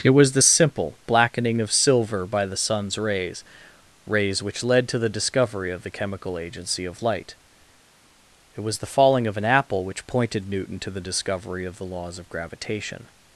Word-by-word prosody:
It 130 Hz, -, +7 dB
was 140 Hz, 0 st, +8 dB
the 135 Hz, -, +2 dB
simple 145 Hz, 0 st, +6 dB
blackening 120 Hz, 0 st, +3 dB
of 110 Hz, -1 st, -3 dB
silver 115 Hz, -8 st, +4 dB
by 100 Hz, +2 st, -1 dB
the 95 Hz, 0 st, -9 dB
sun's 100 Hz, -2 st, -1 dB
rays 100 Hz, -4 st, -4 dB, 0.6 s
rays 100 Hz, -2 st, 0 dB
which 100 Hz, +3 st, -6 dB
led 125 Hz, 0 st, +3 dB
to -, -, -1 dB
the 115 Hz, -1 st, 0 dB
discovery 105 Hz, -3 st, -1 dB
of 90 Hz, -, -9 dB
the -, -, -10 dB
chemical 95 Hz, -3 st, -7 dB
agency 85 Hz, +2 st, -5 dB
of 90 Hz, -1 st, -10 dB
light. -, -, -3 dB, 1.2 s
It 100 Hz, -, -10 dB
was 110 Hz, -1 st, -3 dB
the 105 Hz, -, -10 dB
falling 135 Hz, -1 st, +4 dB
of 105 Hz, 0 st, -4 dB
an 105 Hz, -, -3 dB
apple 125 Hz, -7 st, +3 dB
which 95 Hz, +1 st, -9 dB
pointed 110 Hz, -5 st, -2 dB
Newton 95 Hz, -1 st, -7 dB
to 110 Hz, -, -7 dB
the 95 Hz, 0 st, -9 dB
discovery 95 Hz, 0 st, -4 dB
of 90 Hz, -1 st, -11 dB
the 95 Hz, -, -10 dB
laws 90 Hz, -1 st, -10 dB
of 85 Hz, -, -18 dB
gravitation. 100 Hz, +5 st, -8 dB
105 Hz, 185 wpm, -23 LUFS, 95-120 Hz, 1.2 s, was